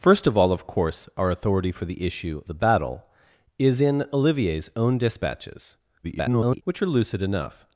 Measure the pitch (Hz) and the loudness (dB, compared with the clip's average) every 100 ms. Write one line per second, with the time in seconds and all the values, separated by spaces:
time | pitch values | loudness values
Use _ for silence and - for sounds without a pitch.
0 | 180 202 - 104 92 90 - - 82 - | 6 4 4 4 4 2 -2 -2 -2 -2
1 | - - 92 87 110 95 90 87 87 - | -12 -2 -2 0 0 0 -2 -4 -8 -4
2 | 90 - 85 76 - 80 113 104 67 65 | -6 -4 -8 -8 -10 -2 2 2 0 -8
3 | _ _ _ _ _ - 135 127 143 143 | _ _ _ _ _ 0 2 4 2 2
4 | 143 139 143 147 95 78 - - 117 127 | 0 2 2 2 0 -2 -6 -2 0 2
5 | 117 - 78 60 - - - - _ _ | -2 -2 -6 -6 -14 -16 -18 -20 _ _
6 | 82 - - 120 120 131 - - 190 131 | -10 -4 0 2 0 -2 -4 -4 0 0
7 | 110 101 98 98 71 - _ | 0 -2 -2 -2 -6 -12 _